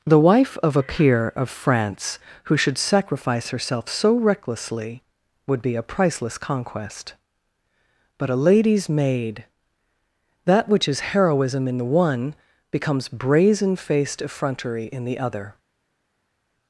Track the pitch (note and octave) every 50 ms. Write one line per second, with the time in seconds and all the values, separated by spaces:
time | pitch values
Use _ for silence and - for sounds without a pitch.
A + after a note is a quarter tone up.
0 | _ D3+ D#3 D3+ D3+ F3 G3+ B3+ C4+ - - - - D#3 C#3 D3 C3+ - - -
1 | D#3 C3+ B2 A#2 A2+ A2 - - C3 - - - - D3 B2+ A#2 G#2+ G#2 F#2+ -
2 | - - - - _ - - - _ - D#3+ C#3+ - D3+ C3 - - - G3+ G3
3 | G3 - D3 C3+ - C3+ A#2+ A#2 - - - A#2+ - - C3+ A#2 - - - -
4 | - G#3+ A#3 B3 A3+ G#3+ G3 - - - A#2 - - - A2+ A2+ A2 A2+ A#2+ C3
5 | _ _ _ _ _ _ _ _ _ - C#3 A#2+ - B2+ A#2 A#2 - - - -
6 | F#3+ E3+ - - A#2+ A2+ - - - - C#3+ B2+ A#2+ - - G#2+ G#2+ F#2 - -
7 | - - - _ _ _ _ _ _ _ _ _ _ _ _ _ _ _ _ _
8 | _ _ _ _ C#3+ C3 B2+ B2+ C#3+ F3 G3 A3 G#3+ A3 G#3+ G3+ F3+ - D3+ D3
9 | C#3+ C3+ B2+ B2 A#2 A2+ G#2+ A#2 - _ _ _ _ _ _ _ _ _ _ _
10 | _ _ _ _ _ _ _ _ _ F3 F#3 A3 A3 - G#3 F#3+ - D3 C#3 -
11 | - - - G3+ F#3+ E3+ D3 C#3 C3+ B2+ C3+ C3+ C3 C3 B2+ B2 A#2+ B2 C#3+ F3
12 | F3+ D#3 C3+ A#2+ B2 C#3+ D3+ _ _ _ _ _ _ _ - D3 - D#3 C#3+ C3+
13 | B2 - - A2 - B2+ C#3+ D#3+ F#3 G#3 G#3+ G3 G3+ F#3+ F#3 F3 - - D3+ C#3+
14 | C#3+ - - - - C#3+ - - D#3 C3+ - - - B2+ A#2 A2+ A2+ - C#3+ B2+
15 | A#2+ B2 B2+ - C3+ A#2+ G#2+ G#2 G2+ G#2 - _ _ _ _ _ _ _ _ _
16 | _ _ _ _ _ _ _ _ _ _ _ _ _